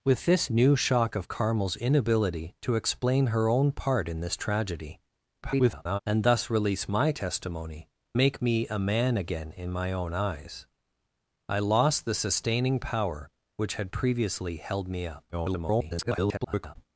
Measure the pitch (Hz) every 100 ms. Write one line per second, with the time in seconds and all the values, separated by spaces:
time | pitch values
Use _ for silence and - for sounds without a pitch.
0 | 139 127 - 180 - 113 131 139 - 123
1 | 113 104 - - 110 113 98 - 120 147
2 | 113 113 101 82 85 _ - 113 - -
3 | 123 135 131 110 113 123 143 143 - 127
4 | 82 82 87 - - 104 104 80 76 -
5 | _ _ _ _ - 139 120 - 87 98
6 | - 107 113 117 - 113 104 98 - 104
7 | 151 143 92 - 92 82 80 78 - _
8 | _ 117 135 - 123 113 113 107 98 110
9 | 127 113 87 80 80 87 90 90 92 92
10 | 87 87 104 76 - - - _ _ _
11 | _ _ _ _ - 101 104 110 143 -
12 | - 104 104 - 120 117 127 131 - 117
13 | 98 76 - _ _ - 107 - 98 -
14 | 127 120 104 - 90 80 - 98 92 90
15 | 87 76 _ 87 85 92 80 110 80 85
16 | - 95 98 101 - 104 - - _